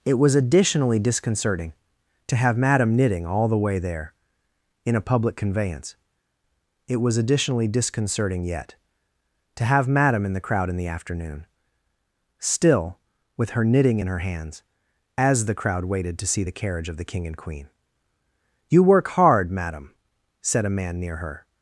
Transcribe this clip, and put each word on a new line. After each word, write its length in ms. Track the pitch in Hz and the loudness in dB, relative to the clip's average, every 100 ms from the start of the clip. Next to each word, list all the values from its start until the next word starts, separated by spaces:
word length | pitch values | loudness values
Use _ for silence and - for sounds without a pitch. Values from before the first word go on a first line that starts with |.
It 120 | - | 0
was 180 | 127 143 | 4 4
additionally 640 | 139 123 175 202 156 127 113 | 4 4 4 4 2 2 2
disconcerting 760 | 110 117 - 107 113 90 82 - _ _ _ _ | 0 -2 -4 -2 -2 -4 -6 -14 _ _ _ _
to 100 | - | -4
have 220 | 120 127 117 | 0 2 2
madame 380 | 131 139 113 | 2 4 4
knitting 320 | 113 131 90 85 | 4 2 0 -2
all 200 | 98 113 | -2 0
the 100 | 110 | 0
way 200 | 104 95 | 0 -2
there, 360 | 90 80 78 _ _ _ _ _ _ _ | -4 -8 -10 _ _ _ _ _ _ _
in 120 | - | -2
a 60 | 113 | -2
public 340 | - 123 113 | 0 0 0
conveyance; 600 | - 104 98 101 73 - - _ _ _ _ _ _ _ _ - | -2 -4 -2 -4 -6 -14 -20 _ _ _ _ _ _ _ _ -6
it 80 | |
was 220 | 123 120 113 | -2 0 0
additionally 500 | 113 143 - 123 113 | 2 0 0 -2 0
disconcerting 760 | 120 - - 104 - 101 90 | 0 -2 -4 -4 -2 -2 -2
yet, 300 | 87 82 - - _ _ _ _ _ _ _ - | -4 -6 -10 -20 _ _ _ _ _ _ _ -6
to 80 | |
have 220 | 120 139 131 | 2 2 2
madame 380 | 139 143 113 | 2 2 2
in 80 | 101 | -2
the 80 | 95 | -4
crowd 300 | - 104 90 | -2 -2 -2
in 60 | 90 | -4
the 100 | 87 | -6
afternoon, 580 | 82 - 85 82 73 82 _ _ _ _ _ _ _ _ _ | -8 -8 -8 -8 -12 -16 _ _ _ _ _ _ _ _ _
still 580 | - - 170 123 85 - _ _ _ - | -6 2 4 4 0 -12 _ _ _ -6
with 140 | 113 | -4
her 120 | 117 | 0
knitting 360 | 113 131 135 110 | 2 4 4 2
in 100 | 92 | -2
her 120 | 92 | -4
hands 420 | 92 85 80 - _ _ _ _ _ - | -4 -6 -10 -14 _ _ _ _ _ 0
as 260 | 131 131 | 2 2
the 160 | 110 101 | 0 -2
crowd 240 | 110 90 | -2 -2
waited 340 | 90 95 87 85 | -2 -2 -2 -6
to 100 | 92 | -4
see 160 | - | -2
the 100 | 90 | -4
carriage 380 | - 104 85 85 | -4 -6 -4 -6
of 80 | 80 | -8
the 80 | 87 | -8
King 200 | 98 85 | -8 -8
and 120 | 78 | -10
Queen. 300 | - 76 69 _ _ _ _ _ _ _ _ _ _ | -12 -12 -14 _ _ _ _ _ _ _ _ _ _
"You 140 | 165 | 6
work 240 | 185 190 - | 8 6 4
hard, 420 | - 180 113 87 | 4 6 6 2
madame," 460 | 95 85 78 69 _ _ _ _ _ | -4 -6 -8 -16 _ _ _ _ _
said 200 | - 123 | -4 -2
a 140 | 104 98 | 0 -2
man 220 | 90 87 | -4 -6
near 160 | 87 80 | -6 -8
her. 320 | 82 71 _ _ | -10 -12 _ _